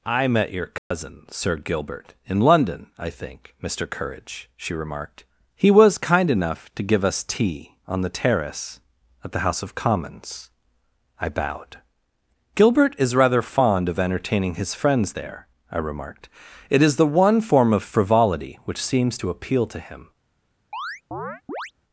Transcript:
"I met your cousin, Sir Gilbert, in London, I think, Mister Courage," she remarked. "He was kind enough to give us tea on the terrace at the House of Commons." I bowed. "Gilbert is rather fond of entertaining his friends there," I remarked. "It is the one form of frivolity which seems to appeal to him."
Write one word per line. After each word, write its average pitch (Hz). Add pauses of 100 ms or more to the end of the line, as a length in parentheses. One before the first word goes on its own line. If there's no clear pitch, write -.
"I 127
met 113
your 90
cousin, 73
Sir -
Gilbert, 76 (100)
in 95
London, 131 (100)
I 85
think, -
Mister 82
Courage," -
she -
remarked. 76 (300)
"He 196
was 202
kind 175
enough 87
to -
give 98
us 90
tea - (120)
on 92
the 92
terrace - (440)
at -
the 90
House 87
of 98
Commons." - (680)
I 80
bowed. - (760)
"Gilbert 247
is 127
rather 127
fond 101
of 85
entertaining 92
his 98
friends 131
there," - (200)
I 85
remarked. 71 (420)
"It 139
is 147
the 160
one 190
form 127
of 98
frivolity 104
which -
seems 123
to -
appeal 120
to -
him." 76 (1800)